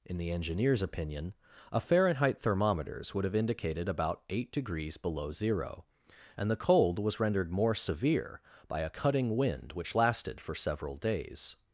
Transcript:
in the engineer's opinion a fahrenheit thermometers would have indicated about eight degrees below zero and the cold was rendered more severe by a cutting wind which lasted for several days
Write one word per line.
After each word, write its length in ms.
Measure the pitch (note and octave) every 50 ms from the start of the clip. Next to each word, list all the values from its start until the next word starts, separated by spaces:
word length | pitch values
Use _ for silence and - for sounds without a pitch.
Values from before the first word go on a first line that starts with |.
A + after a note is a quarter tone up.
| _
in 120 | - F2
the 140 | E2+ E2+ E2+
engineer's 500 | E2+ F2 D#2+ E2 E2 F#2 A#2+ C3+ C3+ G#2
opinion 520 | F#2+ E2+ - - E2 D2+ D2+ C#2+ D#2+ F#2 - _ _ - - - - -
a 80 | - A2+
fahrenheit 640 | - - E3+ F3+ F#3+ F#3 E3 C3 C#3+ C3+ - -
thermometers 720 | - A2+ G2+ F#2+ G#2 G#2+ G2 D#2+ C#2+ - - - - - -
would 100 | G2 F#2+
have 120 | F#2+ F#2+
indicated 520 | G#2+ A2+ A2+ A#2 - - E2 D#2 E2 F2
about 360 | G2 F2 E2 D#2+ E2 - - _ -
eight 220 | F#2 A2 B2+ -
degrees 460 | - C#3+ C3 G#2 F2 D#2 D#2 D#2 -
below 340 | - - F2 D#2+ D2 D2 D2+
zero 540 | D#2+ - G#2+ A2+ A2 F2 C2+ - - - - _ _ _ _ - - - - - -
and 120 | - G2+ G#2+
the 60 | A2+
cold 440 | - - - F#3 F3 A2 F2 F2 G2
was 200 | G2+ G#2+ - -
rendered 320 | A2+ G#2+ G#2 G2 F2+ E2
more 220 | F2+ F#2+ A2 A2+ A2
severe 680 | - - - E2 D2+ A#2+ D3 D#3+ G2 - - - - _ - - - -
by 120 | _ - D#2
a 100 | D#2+ D#2
cutting 460 | - - - C#3+ C#3 C3+ B2+ A#2 A2
wind 380 | A#2 C#3 B2 D2+ B1+ C2 - -
which 220 | F2 E2+ - -
lasted 440 | A2 A#2 A#2 A#2+ - - D#2 - -
for 160 | - - D#2
several 400 | - - D#2+ D2+ D2 D2+ C#2+ C#2
days 600 | - - A2 G#2+ E2 - - - - - - - _ _ _